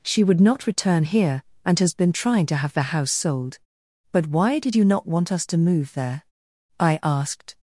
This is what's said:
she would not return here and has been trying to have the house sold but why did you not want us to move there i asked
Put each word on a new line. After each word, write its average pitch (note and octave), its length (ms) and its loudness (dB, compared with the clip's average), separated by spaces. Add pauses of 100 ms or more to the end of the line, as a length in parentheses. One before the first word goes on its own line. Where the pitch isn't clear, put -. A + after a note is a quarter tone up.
she - 200 0
would F#3 180 4
not A3+ 260 4
return F3+ 360 0
here D#3 420 0 (220)
and F3+ 160 2
has F3+ 140 2
been F3+ 180 2
trying A3 340 0
to D3+ 100 -2
have C#3+ 180 -4
the D3 220 -2
house C#3 160 -2
sold C3 460 -6 (540)
but E3+ 140 0
why F#3 320 0
did A#3+ 180 -2
you A3 100 4
not G3 220 2
want E3+ 260 -2
us F3 160 -4
to E3+ 100 -2
move E3 360 0
there C3 300 -6 (560)
i D#3+ 240 2
asked C#3+ 520 -4 (160)